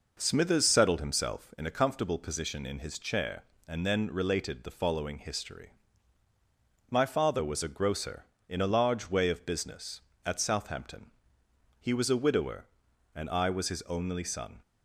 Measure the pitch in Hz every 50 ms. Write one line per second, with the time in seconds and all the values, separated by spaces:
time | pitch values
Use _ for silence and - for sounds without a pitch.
0 | _ _ _ - - - - 139 175 175 175 156 - - - 120 110 90 87 76
1 | 73 71 71 - - 60 52 - - - - - 76 80 - - 135 139 - -
2 | 113 85 85 78 - - 76 82 78 - - 76 69 64 71 69 69 76 - -
3 | - - - 104 73 53 50 - - _ _ _ _ - 82 82 87 98 104 104
4 | 107 101 - 92 92 92 98 98 - - 73 62 62 - - - 92 87 80 78
5 | 73 73 73 71 - 80 76 - - - - 50 - - _ _ _ _ _ _
6 | _ _ _ _ _ _ _ _ _ _ _ _ _ _ _ _ _ _ 117 123
7 | 135 131 - 156 156 156 127 - 78 73 76 - 85 78 71 - 98 101 98 -
8 | - - - - - _ _ _ _ - 87 90 95 98 107 117 120 123 123 110
9 | - 85 92 95 90 90 85 - - - 87 78 - - - - - - - -
10 | _ _ _ _ _ 90 90 - - - 110 101 - - 76 65 58 - - -
11 | - - _ _ _ _ _ _ _ _ _ _ _ _ _ _ _ 123 123 120
12 | 123 127 131 123 135 151 127 95 73 64 50 50 - _ _ _ _ _ _ _
13 | _ _ _ 78 78 76 87 90 90 92 92 95 90 - 92 82 - - 87 87
14 | 87 90 90 90 87 - - - 58 53 - - _ _ _ _